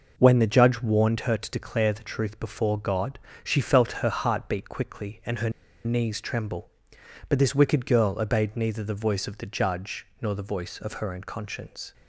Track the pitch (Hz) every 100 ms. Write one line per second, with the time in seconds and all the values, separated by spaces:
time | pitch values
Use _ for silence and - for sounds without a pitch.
0 | _ _ 127 127 110 123 127 117 113 107
1 | 110 113 - 110 - - - 120 110 107
2 | - - 110 - 110 - 107 104 104 92
3 | 113 - - - - 143 - 131 117 -
4 | 117 - 127 104 - 101 - - - -
5 | 101 - - 110 113 - _ _ 117 120
6 | 117 107 - 120 107 90 - _ _ -
7 | - - - 135 135 139 143 139 123 120
8 | 104 95 104 113 107 113 113 107 104 104
9 | 110 101 - 101 98 - 104 87 98 -
10 | - _ 110 101 101 98 87 - 107 -
11 | 101 92 - - 110 - - - - _